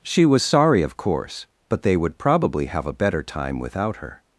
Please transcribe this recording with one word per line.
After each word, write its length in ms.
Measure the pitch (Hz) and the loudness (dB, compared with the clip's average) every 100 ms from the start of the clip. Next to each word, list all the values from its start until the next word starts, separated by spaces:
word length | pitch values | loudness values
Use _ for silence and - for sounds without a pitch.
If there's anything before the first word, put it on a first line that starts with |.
She 220 | - - | -2 2
was 180 | 165 135 | 4 4
sorry 380 | - 147 160 113 | 4 2 4 4
of 160 | 73 - | 2 -4
course 480 | 104 73 - - - _ _ | -4 -4 -4 -16 -20 _ _
but 120 | 107 | -2
they 120 | 104 | 2
would 220 | 92 82 - | 2 0 -2
probably 480 | 139 165 156 76 | 0 0 0 -2
have 200 | 67 82 | -4 -4
a 60 | 73 | -6
better 320 | 71 101 85 | -2 -2 -2
time 380 | - 78 67 67 | -6 -8 -6 -6
without 380 | 62 92 107 104 | -6 -6 -6 -6
her. 260 | 67 - _ | -14 -18 _